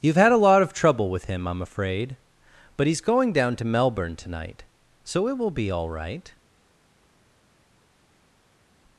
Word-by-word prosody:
'You've 155 +2 +3
had 200 +5 +8
a 245 - +6
lot 195 -2 +7
of 180 - -6
trouble 120 - +2
with 95 - -6
him, 90 -2 -6
I'm 90 +1 -6
afraid; 100 +7 -6 0.6
but 140 - +1
he's 160 -1 0
going 240 0 +2
down 125 -4 +1
to 120 - -6
Melbourne 115 -8 -1
tonight, 85 -1 -13 0.4
so 190 +7 -2
it 270 0 -4
will 225 -3 -2
be 110 - -4
all 85 -2 -4
right. 80 0 -10
120 Hz, 155 wpm, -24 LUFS, -, 0.6 s, had